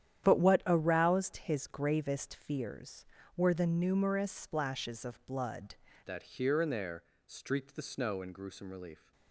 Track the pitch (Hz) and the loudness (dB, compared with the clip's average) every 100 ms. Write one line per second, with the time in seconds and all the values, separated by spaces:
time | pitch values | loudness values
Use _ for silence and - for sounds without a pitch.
0 | _ _ - 143 180 190 - 170 156 165 | _ _ 4 6 6 4 4 2 4 4
1 | 170 185 185 - - 147 - - 143 156 | 4 2 -2 -10 -4 -4 -4 -4 0 0
2 | 147 139 - - - 143 113 67 - - | 0 -4 -6 -14 -6 -4 -4 -8 -16 -20
3 | - - - - 180 170 175 170 180 190 | -20 -20 -14 2 4 4 2 2 2 2
4 | 196 196 196 - - 156 135 131 - 113 | 2 0 -2 -6 -4 -2 -2 -4 -8 -8
5 | 123 117 - 131 120 107 - - - - | -10 -10 -8 -4 -4 -6 -12 -18 -20 -18
6 | - 90 - - 127 151 165 117 92 85 | -10 -10 -12 -2 0 2 0 -2 -4 -8
7 | _ _ _ - - 143 135 - - - | _ _ _ -18 -4 -4 -2 -12 -10 -2
8 | 117 95 92 90 98 - 95 95 90 78 | -2 -2 -6 -8 -10 -10 -12 -10 -12 -14
9 | _ _ _ | _ _ _